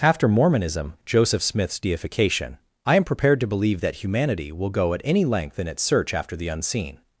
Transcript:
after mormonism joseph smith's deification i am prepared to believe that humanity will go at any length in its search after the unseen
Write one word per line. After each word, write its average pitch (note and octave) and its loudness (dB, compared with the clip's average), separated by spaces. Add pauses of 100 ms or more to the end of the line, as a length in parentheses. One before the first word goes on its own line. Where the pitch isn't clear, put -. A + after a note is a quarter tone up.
after D3+ 4
mormonism G2+ 2 (100)
joseph A2+ 2
smith's - -2
deification E2+ -2 (300)
i C#3 4
am F#3+ 4
prepared C#3+ 2
to B2 0
believe G2+ 0
that E2+ -4
humanity G2 -4
will F2+ -4
go F2 0
at F2 -8
any F#3 2
length F#2+ -2
in F2+ -4
its - -6
search A2 2
after D#2+ -6
the E2+ -6
unseen D#2+ -6 (200)